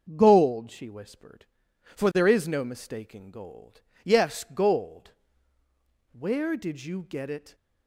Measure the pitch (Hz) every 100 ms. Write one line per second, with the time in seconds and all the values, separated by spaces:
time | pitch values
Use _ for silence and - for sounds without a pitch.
0 | - 156 214 202 143 113 117 - 117 104
1 | 104 - - - _ _ _ _ _ -
2 | 202 185 180 226 160 147 123 123 - 110
3 | 107 107 98 110 90 58 58 _ _ _
4 | 175 226 160 - - 139 202 151 87 82
5 | - _ _ _ _ _ _ _ _ _
6 | _ 117 165 269 320 302 196 143 139 185
7 | 170 147 135 147 - _ _ _